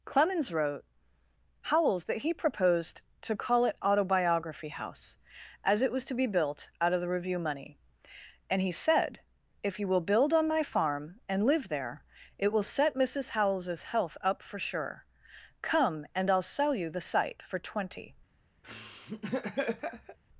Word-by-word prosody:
Clemens 310 - +2
wrote 150 -3 -2 0.8
Howells 285 - +2
that 220 - -3
he 325 +3 0
proposed 180 - +1 0.2
to 220 - 0
call 240 +3 +2
it - - 0
"Autobiography 175 -6 +1
House," - - -2 0.4
as 210 +5 +4
it 260 - +2
was 260 +1 -1
to 265 - -3
be 260 +1 +1
built 165 - -2
out 175 +1 +3
of 180 - +1
the 175 - -4
Review 180 0 -2
money, 145 -3 -6 0.7
and 190 - +1
he 190 -1 0
said: 315 - +3 0.4
"If 200 0 -4
you 205 - -2
will 185 -1 +2
build 225 - +3
on 320 -1 +4
my 315 0 +1
farm 155 - -2
and 195 +2 0
live 290 +1 +2
there 140 -3 -5 0.4
it 200 - +2
will 210 0 +2
set 290 +6 +5
Missus 265 0 +4
Howells's 190 -5 0
health 175 -10 -2
up 190 +1 0
for 205 - -11
sure. 200 - -5 0.6
Come 195 - +1
and 190 +1 +1
I'll 185 -1 +4
sell 285 +11 +2
you 175 -10 -3
the 180 +3 -6
site - - +3
for 185 - -6
twenty 190 +1 -7
195 Hz, 155 wpm, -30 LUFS, 170-255 Hz, 0.8 s, set